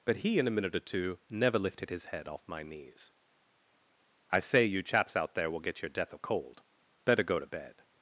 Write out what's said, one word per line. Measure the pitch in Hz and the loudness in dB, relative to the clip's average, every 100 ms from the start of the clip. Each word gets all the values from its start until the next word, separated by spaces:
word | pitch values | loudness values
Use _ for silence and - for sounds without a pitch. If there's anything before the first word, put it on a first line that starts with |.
But | - 101 | 0 0
he | 208 208 | 2 2
in | 127 | 2
a | |
minute | 107 98 | 0 0
or | 87 | -4
two | - 98 90 90 _ | -2 -2 -2 -4 _
never | 107 123 110 | 2 2 4
lifted | 95 - 90 | 0 -4 -8
his | 90 | -8
head | - 85 73 | -6 -8 -8
off | 76 - | -12 -10
my | 80 | -10
knees... | 78 76 67 - - _ _ _ _ _ _ _ _ _ _ _ _ | -8 -12 -14 -16 -16 _ _ _ _ _ _ _ _ _ _ _ _
I | 95 | 0
say, | - 127 | 4 4
you | 113 95 | 4 2
chaps | 87 117 - | 2 2 2
out | - 80 | 0 -2
there | - 82 | -2 -2
will | 80 | -2
get | 80 - | -4 -6
your | - | -6
death | 95 87 | -4 -6
of | - | -6
cold. | - 101 64 - _ _ _ _ | -2 -2 -4 -18 _ _ _ _
Better | - 117 | 4 4
go | 90 85 | 4 0
to | |
bed." | 69 82 65 - _ _ | -2 -10 -10 -18 _ _